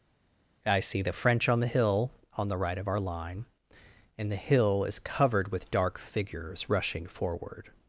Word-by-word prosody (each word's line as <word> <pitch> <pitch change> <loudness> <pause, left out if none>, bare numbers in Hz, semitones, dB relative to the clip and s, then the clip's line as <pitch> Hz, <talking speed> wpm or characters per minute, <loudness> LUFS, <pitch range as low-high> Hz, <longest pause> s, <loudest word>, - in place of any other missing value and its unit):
I 100 -2 +4
see 95 - +5
the - - -1
French 120 -1 +3
on 120 -1 +4
the 120 - +2
hill 115 -1 +2 0.2
on 105 -2 -3
the 95 -2 -2
right 90 0 -2
of 95 +2 -7
our 100 +2 0
line, 90 +3 -6 0.7
and 105 -1 -4
the - - -1
hill 100 -3 +3
is 100 -1 -1
covered 105 -8 +1
with 95 - -6
dark 90 -1 +1
figures 85 -6 -6
rushing - - 0
forward. - - -7
100 Hz, 175 wpm, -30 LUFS, 95-110 Hz, 0.7 s, see